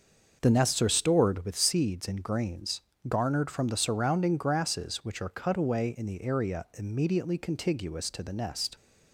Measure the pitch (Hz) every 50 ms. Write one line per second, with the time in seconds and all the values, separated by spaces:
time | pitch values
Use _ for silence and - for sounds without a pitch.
0 | _ _ _ _ _ _ _ _ - 123 113 123 131 - - - 123 104 - -
1 | - 156 170 170 123 98 95 92 90 101 92 - - - - 175 143 104 90 90
2 | - - 98 98 95 - 107 113 120 95 85 90 101 - - - _ _ _ _
3 | - 123 120 110 117 135 143 143 147 143 - - 131 120 110 - - - 113 107
4 | 117 131 156 180 180 175 175 151 - 143 147 160 156 - - - 85 80 - -
5 | - 110 101 - 95 98 _ - - 180 185 202 160 127 120 117 117 120 113 120
6 | 110 104 95 87 - 127 135 135 117 95 92 82 85 _ - 110 104 101 110 123
7 | 151 170 185 180 - 165 175 165 - - 160 - - 185 160 123 95 80 78 -
8 | - - - - 90 92 95 110 120 87 - - - - - _ _ _ _ _
9 | _ _